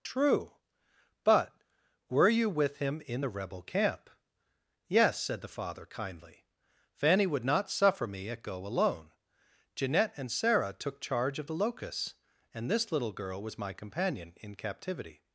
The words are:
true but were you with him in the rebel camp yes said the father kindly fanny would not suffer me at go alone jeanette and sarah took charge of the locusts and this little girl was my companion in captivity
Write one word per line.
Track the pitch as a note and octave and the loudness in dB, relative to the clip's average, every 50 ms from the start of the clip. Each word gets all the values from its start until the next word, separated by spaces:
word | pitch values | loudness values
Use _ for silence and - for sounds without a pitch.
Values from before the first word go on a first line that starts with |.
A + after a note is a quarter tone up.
| _ | _
true | - - B3+ C#4+ D4 A#3+ - - - _ _ _ _ _ _ _ _ _ _ _ _ _ _ _ | -4 0 2 4 6 6 4 2 -4 _ _ _ _ _ _ _ _ _ _ _ _ _ _ _
but | G#3+ A3 D#3+ F#2+ - _ _ _ _ _ _ _ _ _ _ _ _ | 6 6 6 6 0 _ _ _ _ _ _ _ _ _ _ _ _
were | B2+ C3+ E3 G#3 | 4 6 6 6
you | A3+ A3+ A#3 G#3+ | 6 4 2 2
with | E3+ D3 D3 C#3 C#3+ | 2 2 0 0 0
him | - C#3+ C#3 D3 D#3 | -2 -2 -2 -2 -4
in | D3+ - A#2+ B2+ | -4 -4 -2 -2
the | C#3+ B2 | -2 -2
rebel | F#2 G2 G2 F#2 F#2+ F2+ | -4 -6 -6 -6 -8 -12
camp | - - - G3 G#3+ F3 F#2 - _ - - _ _ _ _ _ _ _ _ _ _ _ _ _ _ | -12 -4 -2 0 0 0 0 -4 _ -20 -20 _ _ _ _ _ _ _ _ _ _ _ _ _ _
yes | _ E3+ A3 A3+ F3 - - | _ 4 4 4 4 2 -2
said | - - A#2+ F#2 | -4 -6 -6 -6
the | - | -6
father | - - - G2+ F2 F2 F#2 F2 | -10 -8 -6 -6 -6 -6 -10 -12
kindly | _ - - G#2+ F#2+ F2+ E2 D#2 D#2+ E2+ _ _ _ _ _ _ _ _ _ _ _ _ | _ -8 -8 -6 -6 -8 -10 -16 -20 -20 _ _ _ _ _ _ _ _ _ _ _ _
fanny | _ - D3+ F3+ G#3 G3+ | _ 4 4 6 4 4
would | F#3 D3 C3 A2+ | 2 0 0 2
not | C3 C#3+ F3+ G#3 - | 2 0 0 0 -2
suffer | - - G3+ G3 G3 - B2 | 0 4 4 4 4 4 -6
me | G#2 G2 G2 F#2+ G#2+ | -4 -4 -6 -6 -6
at | A#2+ - | -8 -8
go | - G#2+ F#2+ F#2 F#2+ | -6 -8 -6 -6 -6
alone | G2+ A2+ D#3 G#3 G3 A#2 E2 D#2+ - _ _ _ _ _ _ _ _ _ _ _ _ _ | -4 0 2 2 2 0 -2 -10 -18 _ _ _ _ _ _ _ _ _ _ _ _ _
jeanette | - C#3 B2+ C#3 F3 A3 G#3+ - | -4 -2 0 2 0 0 0 -4
and | - C3 A#2+ | -8 -8 -6
sarah | - - - A3+ A#3 F3 A2 G2 F#2+ | -4 0 2 2 2 2 2 0 -6
took | _ - C#3 - _ | _ -8 -8 -6 _
charge | - - C3+ A#2+ B2 C#3 C#3+ | -6 -2 0 0 0 0 -2
of | D#3 C#3+ | -4 -6
the | C#3 D#3 | -6 -4
locusts | E3 G3 A#3+ A#3 - - F2 - - - - - _ _ _ _ _ _ _ - | -2 -2 -2 -2 -6 -10 -8 -6 -8 -8 -8 -10 _ _ _ _ _ _ _ -8
and | A2+ A2+ C3 | -6 -2 -2
this | G3 A#3 - - | 0 -2 0 0
little | E3 C#3+ B2 A2 | 0 0 0 -2
girl | F#2+ - G2 F#2+ F#2 G2 | -4 -4 -6 -4 -4 -4
was | G#2 A2 - - | -6 -8 -6 -4
my | G#2 G2 | -6 -6
companion | F#2 - G#2+ G#2 - D#3 F#3+ F#3+ D3 F#2+ E2+ E2 - | -6 -8 -12 -8 -4 -2 -2 -2 -2 -4 -8 -12 -14
in | - - G#2 G#2 | -14 -14 -14 -12
captivity | - - G#2 G2 _ - F#3 F3+ C#3+ F#2 E2 D2+ _ _ _ | -8 -6 -8 -8 _ -6 -8 -6 -6 -8 -12 -14 _ _ _